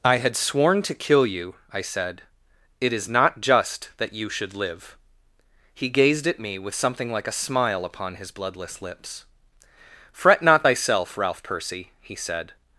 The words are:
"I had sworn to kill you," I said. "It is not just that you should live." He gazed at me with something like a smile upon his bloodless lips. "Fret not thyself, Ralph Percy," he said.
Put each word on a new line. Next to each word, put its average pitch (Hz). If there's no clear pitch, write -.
"I 127
had 120
sworn 170
to 180
kill 139
you," 90
I 98
said. 90
"It 127
is 104
not 123
just 117
that -
you 107
should 95
live." 90
He 131
gazed 139
at 170
me 104
with 98
something 123
like 107
a -
smile 117
upon 92
his 90
bloodless 92
lips. -
"Fret 185
not 160
thyself, 117
Ralph 95
Percy," 92
he -
said. -